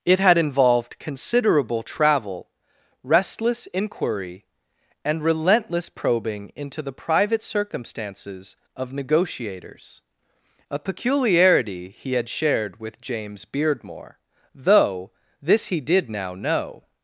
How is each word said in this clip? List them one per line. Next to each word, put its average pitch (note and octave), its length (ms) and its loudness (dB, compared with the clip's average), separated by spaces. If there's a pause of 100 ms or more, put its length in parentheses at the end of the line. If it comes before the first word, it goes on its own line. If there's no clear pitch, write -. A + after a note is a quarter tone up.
It F#3 140 4
had F#3+ 180 6
involved B2+ 600 2
considerable C#3+ 840 0
travel, A2+ 680 -2 (540)
restless F#3+ 640 2
inquiry A2 800 -4 (580)
and D#3 200 -2
relentless E3 640 2
probing G#2+ 680 -2
into C#3+ 260 -8
the C3+ 120 -8
private G3+ 480 0
circumstances G#2 1120 -6 (200)
of B2+ 180 -6
negotiators, C3 1080 -2 (680)
a D#3 100 -4
peculiarity F3 1120 2
he B2+ 240 -6
had A#2+ 160 0
shared A2 500 -2
with A2 220 -10
James G#2 420 -6
Beardmore, B2+ 760 -4 (360)
though B2+ 560 2 (320)
this F#3+ 260 2
he E3+ 120 0
did C#3+ 300 0
now G2 240 -4
know. G#2 500 -4 (200)